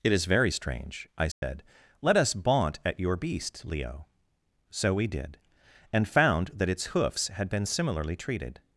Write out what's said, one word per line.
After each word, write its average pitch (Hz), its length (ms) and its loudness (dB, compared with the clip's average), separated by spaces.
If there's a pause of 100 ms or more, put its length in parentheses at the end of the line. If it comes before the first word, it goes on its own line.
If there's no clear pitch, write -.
"It 113 80 4
is 92 140 4
very 98 260 4
strange," 65 680 -6
I 80 100 2
said. 67 340 -4 (400)
"Let 165 140 4
us 180 180 4
baunt 104 520 2
at 90 160 -2
your 90 160 2
beast, - 500 -8
Leo." 71 400 -8 (640)
So 98 240 0
we 107 140 0
did, 76 300 -8 (540)
and 110 160 4
found 104 460 4
that 95 160 0
its - 180 -2
hoofs - 400 0
had 95 220 -6
been 101 160 -2
similarly 85 500 -2
treated. 76 440 -8 (160)